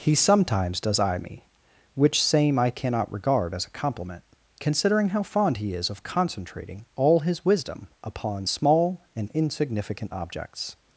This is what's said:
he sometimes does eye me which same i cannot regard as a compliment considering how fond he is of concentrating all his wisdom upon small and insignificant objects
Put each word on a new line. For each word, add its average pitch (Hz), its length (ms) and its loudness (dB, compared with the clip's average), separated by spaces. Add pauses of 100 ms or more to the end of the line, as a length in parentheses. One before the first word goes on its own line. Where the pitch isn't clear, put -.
he 151 120 4
sometimes 107 640 2
does 107 180 0
eye 95 200 2
me - 260 -12 (480)
which 147 300 4
same 147 340 4
i 123 140 2
cannot 117 400 -2
regard 107 420 0
as 90 140 -6
a - 20 -20
compliment 90 540 -6 (360)
considering 202 500 0
how 208 120 0
fond 202 360 0
he 104 180 -2
is 87 160 -4
of 101 100 -10
concentrating 92 960 -4
all 160 240 6
his 165 260 -2
wisdom 175 420 0 (160)
upon 101 440 -6
small 170 560 2 (120)
and 104 200 -4
insignificant 139 800 -2
objects - 640 -8 (200)